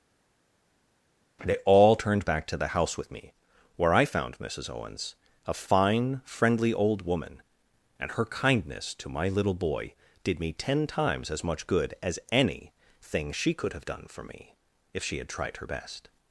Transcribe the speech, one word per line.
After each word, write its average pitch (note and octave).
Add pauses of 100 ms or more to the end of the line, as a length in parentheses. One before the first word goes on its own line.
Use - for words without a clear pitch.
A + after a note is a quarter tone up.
(1400)
They F#2
all G2+
turned G#2
back D#2
to D#2
the D2
house E2
with -
me, - (460)
where E2+
I B2
found C2
Missus -
Owens, A1 (320)
a -
fine, A2+
friendly A2+
old G#2
woman; E2 (560)
and -
her A#2
kindness E2
to -
my D2+
little G2
boy D2+ (280)
did F2+
me E2
ten D3
times F2
as D#2
much E2
good D2+
as F2+ (100)
any A2 (260)
thing D#2+
she E3
could -
have -
done -
for -
me, - (360)
if -
she C#2+
had B1+
tried -
her -
best. - (220)